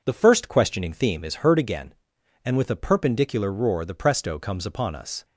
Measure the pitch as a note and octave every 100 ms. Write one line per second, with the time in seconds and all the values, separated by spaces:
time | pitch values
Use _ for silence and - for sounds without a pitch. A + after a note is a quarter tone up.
0 | - - A3 A#3 - C3+ G#2 G2+ F2 E2
1 | B2 D#2+ D#2+ - D3+ E3 A#2 D#2+ C2+ _
2 | _ _ _ _ B2 B2+ B2+ A2 - G3
3 | C3+ A#2 C#3+ A#2 G2 G2 A#2+ F2 E2+ F#2
4 | D3 C3+ - D#2 - F#2 F2 - A2 D2
5 | - - _